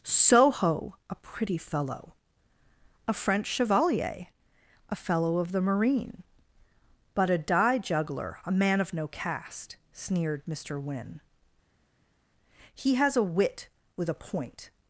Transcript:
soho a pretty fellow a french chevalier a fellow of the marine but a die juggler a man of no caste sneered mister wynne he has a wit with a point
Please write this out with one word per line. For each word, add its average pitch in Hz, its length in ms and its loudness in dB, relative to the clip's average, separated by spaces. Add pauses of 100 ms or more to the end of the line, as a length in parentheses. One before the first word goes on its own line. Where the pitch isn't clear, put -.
soho - 920 4 (140)
a - 40 -6
pretty - 440 -6
fellow - 560 -6 (920)
a 220 60 -2
french 208 320 -2
chevalier 233 840 0 (600)
a 202 60 -6
fellow 165 420 0
of 175 140 -2
the 185 100 0
marine 202 640 0 (880)
but 190 160 2
a 180 80 4
die 196 400 2
juggler 151 680 -4
a - 80 -6
man 196 300 4
of 175 140 -4
no 156 120 -4
caste - 680 -8 (160)
sneered 160 540 -4
mister 147 320 -8
wynne 139 420 -8 (1500)
he 262 220 0
has 277 200 2
a 233 80 4
wit 180 460 -2 (260)
with 170 140 -2
a - 120 -6
point - 500 -8 (180)